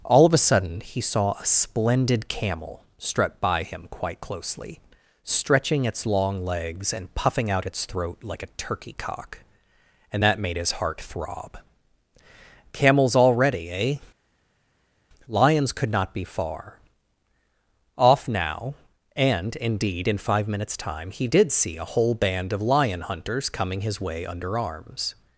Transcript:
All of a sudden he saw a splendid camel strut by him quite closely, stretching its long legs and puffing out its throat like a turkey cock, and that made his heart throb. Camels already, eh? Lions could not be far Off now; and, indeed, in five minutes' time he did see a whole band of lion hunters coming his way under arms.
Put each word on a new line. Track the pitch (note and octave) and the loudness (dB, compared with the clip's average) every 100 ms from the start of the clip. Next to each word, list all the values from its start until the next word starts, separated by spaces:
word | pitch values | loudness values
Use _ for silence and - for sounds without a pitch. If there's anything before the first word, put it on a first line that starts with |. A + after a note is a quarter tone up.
All | - B2+ | 6 8
of | E3 | 8
a | E3 | 6
sudden | - G#2+ F2 F2 | 4 2 2 -8
he | - B2+ | -8 -8
saw | - A2+ G2+ | -2 0 0
a | - | 0
splendid | - - - A#2+ A2 B2+ B2 A#2+ - | 0 0 0 0 2 2 4 0 -2
camel | - G#2 D#2+ D#2 - _ _ | -6 -4 -4 -8 -16 _ _
strut | - - F#2 - | -4 0 -2 0
by | F#2+ E2+ | 0 0
him | E2 E2+ E2+ | -2 -10 -14
quite | - F2 F2 | -6 -6 -6
closely, | - F#2 - - - E2 _ _ _ _ | -10 -10 -8 -10 -12 -14 _ _ _ _
stretching | - - - C3+ - D3 | -6 -6 2 2 4 0
its | B2 - A2+ | 0 -2 0
long | G2 F#2+ G2 | 0 0 -2
legs | F2+ F2 E2 F2 G2 | -2 -4 -4 -6 -6
and | A2 F#2 | -6 -8
puffing | - C3 - A2 | -2 0 0 0
out | F#2+ F#2 | -2 -2
its | - | -8
throat | - F#2 F2 E2+ | -6 -4 -4 -6
like | - E2 | -10 -10
a | - - | -10 -12
turkey | - G#2+ - | -8 -8 -8
cock, | - - - - - - _ _ _ _ _ _ | -10 -10 -10 -14 -18 -20 _ _ _ _ _ _
and | G#2 | 2
that | G#2 G2 | 2 2
made | F#2 E2+ | -2 -2
his | E2+ | -4
heart | - E2+ - | -2 -4 -4
throb. | - - D2+ - - - _ _ _ _ _ _ _ - - - - | -10 -8 -8 -8 -12 -16 _ _ _ _ _ _ _ -20 -20 -20 -18
Camels | - C3+ C#3 C3 B2+ | 4 6 8 6 6
already, | B2+ A#2+ C3+ F2 E2 | 6 6 2 0 -8
eh? | F2+ A#2+ C#3+ - _ _ _ _ _ _ _ _ _ _ _ - | -4 -2 -4 -10 _ _ _ _ _ _ _ _ _ _ _ -4
Lions | G#2+ C3+ D#3 C3+ | 4 4 4 0
could | - A#2+ | -2 0
not | G#2+ F#2 | 0 -2
be | G2+ | -4
far | F2+ - D#2+ D#2 - - _ _ _ _ _ _ _ _ _ _ _ - | -6 -6 -6 -8 -14 -20 _ _ _ _ _ _ _ _ _ _ _ 4
Off | B2 C#3+ - | 6 6 2
now; | G2+ D#2 D#2 B2 D3 _ _ _ - | -2 -2 -6 -10 -12 _ _ _ 0
and, | C3+ F#2+ G2+ - | 2 2 -2 -4
indeed, | A#2 G#2+ G#2+ F2 F#2+ | -2 0 0 0 -2
in | G2+ | -2
five | - G#2 G#2 | 0 0 0
minutes' | G#2 G#2+ - | -4 -6 -8
time | - D#2 F2 | -8 -8 -10
he | - B2 | -6 2
did | D#3 G3+ | 4 4
see | - - D#2+ | 0 -4 -6
a | |
whole | E2+ - A#2 | -4 0 2
band | A2+ G2 F#2 F#2 | 2 0 0 -2
of | G2+ | -2
lion | A2 C#3+ C3 F2+ | 2 2 2 -2
hunters | - F2 F#2 B2 - | -6 -8 -4 -6 -6
coming | - F#2 F#2+ | -4 -4 -2
his | A2 G2 | -4 -4
way | F#2 D#2+ | -4 -6
under | F2+ F2 F2+ A2+ | -6 -6 -4 -4
arms. | G2+ D#2+ - - - - _ | -4 -8 -14 -8 -8 -10 _